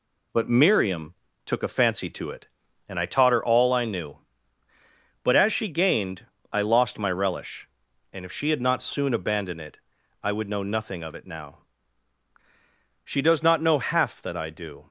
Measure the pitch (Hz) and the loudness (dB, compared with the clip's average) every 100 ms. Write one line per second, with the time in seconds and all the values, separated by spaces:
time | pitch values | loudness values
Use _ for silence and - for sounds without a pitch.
0 | _ _ _ 117 110 120 165 208 110 85 | _ _ _ -2 2 4 6 4 0 -2
1 | 78 _ _ _ - 123 101 - 120 110 | -8 _ _ _ -6 -4 -4 2 0 0
2 | 87 - 78 67 - _ _ _ - 90 | -8 -6 -8 -8 -16 _ _ _ -10 -6
3 | 87 - 127 120 - 117 127 123 117 95 | -2 2 4 2 4 4 4 2 0 -4
4 | 76 - _ _ _ _ _ _ _ _ | -6 -12 _ _ _ _ _ _ _ _
5 | _ _ - 127 208 - 214 151 190 127 | _ _ 2 4 4 0 -2 0 2 2
6 | 95 95 - _ _ 104 104 117 123 - | -2 -6 -14 _ _ -2 4 4 2 0
7 | 101 90 98 80 - - - _ _ _ | -2 0 0 -2 -8 -14 -16 _ _ _
8 | _ 95 90 - 147 147 127 127 - - | _ -12 -10 -6 -2 0 0 -2 -2 -2
9 | 139 113 92 104 95 82 76 - _ _ | 0 0 0 -2 -2 -8 -10 -16 _ _
10 | _ _ 104 104 104 104 98 110 - 90 | _ _ -4 -4 -2 -2 -2 -4 -4 -8
11 | 80 78 92 80 73 - _ _ _ _ | -8 -10 -12 -12 -12 -16 _ _ _ _
12 | _ _ _ _ _ _ _ _ _ _ | _ _ _ _ _ _ _ _ _ _
13 | - 139 139 165 160 160 160 147 - 165 | -4 0 2 4 4 4 2 2 2 0
14 | 131 - 92 85 80 78 82 71 - | 0 -2 -6 -4 -6 -6 -12 -12 -16